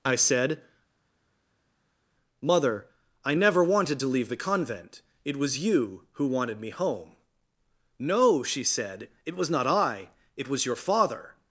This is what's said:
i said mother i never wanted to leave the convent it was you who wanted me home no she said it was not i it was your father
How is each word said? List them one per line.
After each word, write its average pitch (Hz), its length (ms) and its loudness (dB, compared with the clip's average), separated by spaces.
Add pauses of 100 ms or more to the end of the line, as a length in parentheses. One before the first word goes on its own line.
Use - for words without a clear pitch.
i 127 100 2
said 131 460 0 (1800)
mother 139 460 2 (360)
i 143 120 0
never 180 320 4
wanted 165 360 2
to 135 100 -2
leave 127 220 0
the 123 60 -4
convent 139 680 -4 (220)
it 143 120 -6
was 139 220 -2
you 139 460 0 (100)
who 143 140 -2
wanted 123 320 -2
me 110 100 -10
home 101 460 -6 (840)
no 180 460 2
she 127 200 -4
said 101 460 -4 (140)
it 175 120 -10
was 175 120 -2
not 135 180 0
i 135 440 0 (260)
it 123 120 -8
was 131 180 -2
your 120 100 -2
father 185 600 -2 (140)